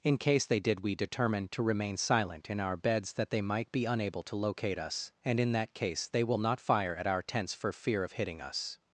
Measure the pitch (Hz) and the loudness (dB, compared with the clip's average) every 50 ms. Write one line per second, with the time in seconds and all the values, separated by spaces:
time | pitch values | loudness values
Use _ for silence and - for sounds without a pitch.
0 | - 151 143 131 - 147 143 135 - - 123 104 90 120 107 92 98 101 98 - | 4 2 2 4 4 4 4 4 4 2 0 2 4 2 0 2 0 -2 -2 -2
1 | 104 - - - 123 113 107 101 98 95 - - 117 113 107 104 104 101 98 92 | -4 -4 0 0 2 2 2 0 -2 -4 -4 0 2 2 2 2 0 -2 -2 -4
2 | - - 127 113 104 90 82 80 - - 104 104 98 95 92 87 - 117 113 110 | 2 4 4 4 4 0 -4 -10 -6 -4 -2 -2 0 -2 -2 0 2 2 2 2
3 | 95 - - - 110 _ - 110 101 101 104 113 113 _ - 135 117 113 120 113 | 0 -2 -4 -4 -2 _ 0 -2 0 0 -2 -2 -4 _ -2 -2 0 0 0 0
4 | 104 101 85 92 85 - 113 104 104 104 98 - - 101 92 85 80 78 - - | 0 -2 -4 -6 -8 -6 -4 0 0 -2 -2 -2 -2 -2 -2 -2 -4 -6 -6 -8
5 | - - _ _ _ 135 120 117 120 120 117 113 110 - _ - 117 92 80 - | -8 -10 _ _ _ 0 2 2 2 2 2 0 0 -2 _ -2 -2 -2 -2 -4
6 | - - - 120 117 113 120 107 107 110 123 - - - 123 107 98 90 85 82 | -6 -2 0 0 2 2 2 2 2 2 0 0 2 2 2 4 2 0 -2 -2
7 | 90 98 95 92 90 - - 117 95 87 - - - 104 - - - 127 110 101 | 0 0 0 0 -2 -2 -4 -4 -4 -4 -6 -4 -4 -4 -4 -2 -2 0 0 0
8 | 92 87 - - 104 90 82 80 67 69 - - - - - _ _ _ _ | -2 -2 -4 -4 -4 -4 -4 -8 -10 -8 -8 -8 -8 -8 -10 _ _ _ _